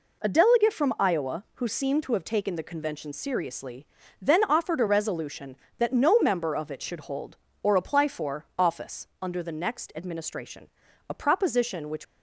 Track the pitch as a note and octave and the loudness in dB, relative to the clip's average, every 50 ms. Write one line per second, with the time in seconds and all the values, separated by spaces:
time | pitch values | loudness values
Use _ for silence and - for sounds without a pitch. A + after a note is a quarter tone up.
0 | _ _ _ _ - G#3 F#3 D4+ F#4+ A#4 B4 A4+ G4+ A4 - - D4+ C4 A#3+ - | _ _ _ _ -4 2 4 6 8 8 8 6 6 4 2 2 0 0 2 2
1 | G3+ F#3 F3 D#3 C3+ C3 C3+ F#3 - _ _ - B3 G#3+ - - C#4 C4+ C#4 D#4 | 2 2 2 2 0 -2 -4 -6 -8 _ _ -6 -4 -4 -2 -2 0 0 0 0
2 | D4 - B3 F#3+ E3 - A#3 G#3 G3 G3 F3+ E3 D#3 - E3+ D#3+ D3+ D3+ D3+ D3 | 0 0 -2 -2 -2 -2 -4 -2 -2 -2 -4 -4 -6 -6 -8 -6 -4 -4 -6 -6
3 | - D3+ C#3 - - C#4 C4+ G3 E3 B2+ - - - C3 A#2+ C3 - _ _ _ | -8 -10 -10 -8 -6 -4 -4 -4 -4 -6 -10 -10 -10 -10 -12 -12 -16 _ _ _
4 | - - _ _ F#3+ G3+ D#4 G4 G#4+ - D4 E4 E4 - E4 C4 A#3+ G3 G3+ G#3 | -20 -20 _ _ 2 4 4 4 4 4 2 2 2 0 0 0 2 4 4 2
5 | G#3 A3 F3+ E3 D#3+ C#3+ - - C#3+ C3+ - _ _ _ _ _ A#3 A#3+ B3+ A#3 | 2 0 -2 -2 -4 -6 -8 -10 -12 -14 -14 _ _ _ _ _ -2 0 2 4
6 | B3+ D#4 G4+ A#4+ F4+ A#3+ G3 F3 D#3+ D#3+ D3 D3 D#3 - - - - - F3 D#3+ | 4 6 6 6 4 4 2 2 0 -2 -2 -2 -4 -6 -8 -10 -6 -8 -8 -10
7 | - - C#3 C#3+ A#2+ A#2+ A#2 _ _ _ _ _ - G3+ G#3 F#3 F3+ - - C#4+ | -8 -8 -8 -8 -8 -10 -14 _ _ _ _ _ 0 2 2 2 2 2 2 2
8 | D4 C#4 - - E3 C#3 C#3 D3+ - _ _ - F#3 E3+ - - - - - - | 2 2 -2 -4 -4 -4 -4 -6 -10 _ _ 2 2 2 2 -2 -12 -12 -12 -16
9 | - _ _ _ F#3 F#3 F3 F3+ E3 E3 D#3+ D#3 E3+ G#3 B3 - - - - - | -18 _ _ _ -8 -4 -4 -4 -6 -6 -6 -4 -4 -6 -6 -6 -16 -12 -12 -10
10 | F3 F#3 E3+ E3 D#3 - - C#3+ A#2+ - - - - _ _ _ _ _ _ _ | -8 -6 -8 -6 -8 -8 -10 -10 -12 -12 -16 -18 -18 _ _ _ _ _ _ _
11 | _ - - - - C#4+ E4 - G4 D4 G3+ B3 A#3+ - - E3+ D3 D3+ D#3 D#3 | _ -12 -12 -4 0 0 0 2 0 0 2 0 0 0 -4 -6 -6 -6 -8 -8
12 | - _ _ _ | -10 _ _ _